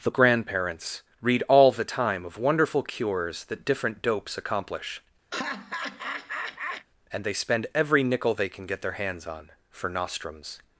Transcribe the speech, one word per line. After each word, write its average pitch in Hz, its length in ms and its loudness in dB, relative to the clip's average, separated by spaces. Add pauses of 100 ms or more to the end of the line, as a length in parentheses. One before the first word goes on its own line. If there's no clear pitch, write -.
The 120 100 0
grandparents 98 880 2 (180)
read 120 280 2
all 135 240 10
the 104 120 -4
time 98 400 -2
of 87 140 -12
wonderful 143 440 2
cures 92 640 -4
that - 200 -8
different 117 360 0
dopes 107 380 -2
accomplish, - 640 -6 (2000)
and 101 140 -6
they 104 80 -2
spend 113 420 -2
every 147 300 4
nickel 123 300 2
they 98 160 0
can 95 160 -12
get 95 160 -6
their 95 180 -6
hands 92 260 -6
on 78 260 -12 (200)
for - 160 -8
nostrums. 87 720 -6 (200)